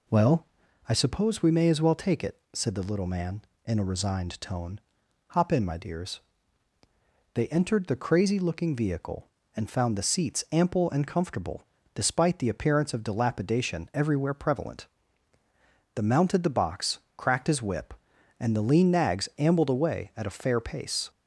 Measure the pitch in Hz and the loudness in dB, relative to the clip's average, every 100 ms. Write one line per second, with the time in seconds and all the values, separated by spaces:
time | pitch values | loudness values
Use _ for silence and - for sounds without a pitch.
0 | _ 110 110 165 _ _ _ _ - 117 | _ 4 6 4 _ _ _ _ -2 0
1 | 131 - 214 208 165 165 170 156 160 160 | 0 0 -2 2 2 4 4 4 2 2
2 | 202 170 - - _ - - 98 95 101 | 0 -2 -2 -8 _ -4 -4 -2 -4 -4
3 | 90 90 87 104 _ _ - 110 95 92 | -2 -2 -4 -6 _ _ -2 0 0 -2
4 | 101 95 87 - - 90 87 104 _ _ | -2 -2 -4 -8 -8 -8 -6 -12 _ _
5 | _ _ _ 175 175 147 92 82 - 82 | _ _ _ -2 0 0 0 -4 -8 -8
6 | 92 - _ _ _ _ _ _ _ _ | -10 -12 _ _ _ _ _ _ _ _
7 | _ _ _ - 117 156 180 214 180 131 | _ _ _ -4 0 0 2 0 0 -4
8 | - 165 196 202 175 156 170 127 104 85 | 2 4 4 2 -2 -2 -4 0 -2 -2
9 | - 82 - _ _ - - - 120 110 | -6 -12 -14 _ _ -6 -2 0 0 0
10 | - - 147 - - 160 180 185 175 143 | -2 -2 -2 -4 -2 2 2 2 0 0
11 | 143 175 180 - 87 - _ _ _ - | -2 -2 -2 -6 -8 -10 _ _ _ -4
12 | - - 170 175 117 - 156 147 147 120 | -2 2 2 2 -2 0 2 2 0 -4
13 | 107 101 120 - 98 117 - 85 85 139 | -4 0 0 0 -2 -2 -2 -6 -6 -2
14 | 151 143 139 139 - 143 117 117 - _ | 0 0 -2 -2 -2 -2 -4 -12 -18 _
15 | _ _ _ _ _ _ _ _ _ - | _ _ _ _ _ _ _ _ _ -2
16 | 107 131 180 190 170 113 85 92 - - | 2 4 4 2 0 0 0 -2 -6 -6
17 | _ - - 131 - 143 104 82 - - | _ -4 -2 0 0 -2 -2 -4 -8 -20
18 | _ _ _ _ 120 107 107 156 185 175 | _ _ _ _ -2 0 4 4 6 4
19 | 131 92 - - 151 175 143 127 160 98 | 0 -2 -6 0 2 4 2 2 0 -2
20 | 101 - 101 - 131 120 - - - - | -8 -8 -8 -4 0 0 -2 -10 -6 -6
21 | - _ | -6 _